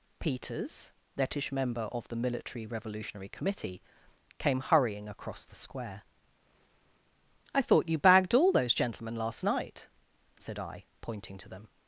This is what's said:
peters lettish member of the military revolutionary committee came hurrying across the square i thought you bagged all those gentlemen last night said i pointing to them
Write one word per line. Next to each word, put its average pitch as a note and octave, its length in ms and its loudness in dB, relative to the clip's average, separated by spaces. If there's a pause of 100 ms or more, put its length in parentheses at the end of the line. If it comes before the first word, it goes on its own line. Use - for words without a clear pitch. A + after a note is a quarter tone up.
(180)
peters C3+ 720 -4 (260)
lettish C#3 340 -2
member B2 400 0
of - 180 -6
the A#2 60 -6
military A#2 520 -4
revolutionary G#2+ 640 -6
committee F3 520 -4 (560)
came C3 240 2
hurrying A2 460 2
across - 380 -8
the - 100 -16
square G#2+ 480 -8 (1500)
i C#4 60 6
thought E3+ 280 4
you D#3+ 80 2
bagged F#3 380 6
all E4+ 160 6
those B2+ 240 4
gentlemen A#2 400 -2
last A2+ 280 -2
night - 440 -2 (520)
said G#2 200 -6
i F2 260 -8 (160)
pointing G2+ 380 -8
to F#2+ 100 -14
them G#2 200 -14 (180)